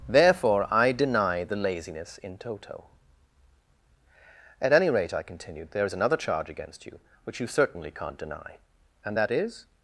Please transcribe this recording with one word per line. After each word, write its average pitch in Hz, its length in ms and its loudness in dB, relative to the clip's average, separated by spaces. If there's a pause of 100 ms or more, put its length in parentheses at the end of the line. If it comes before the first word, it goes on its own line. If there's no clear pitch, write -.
Therefore 131 640 6
I 117 200 6
deny 110 520 2
the 90 120 -4
laziness 87 640 -4
in 95 180 -12
toto." - 480 -12 (1800)
"At 131 120 4
any 175 160 6
rate," 101 240 2
I 80 100 -4
continued, 82 480 -14
"there 101 140 0
is 95 80 -4
another 117 240 0
charge 80 320 -4
against - 360 -14
you, - 140 -18 (240)
which - 160 -12
you 120 80 -4
certainly 85 440 0
can't 78 260 -8
deny." 78 400 -12 (460)
"And 107 140 -4
that 107 160 2
is?" 196 340 -4 (180)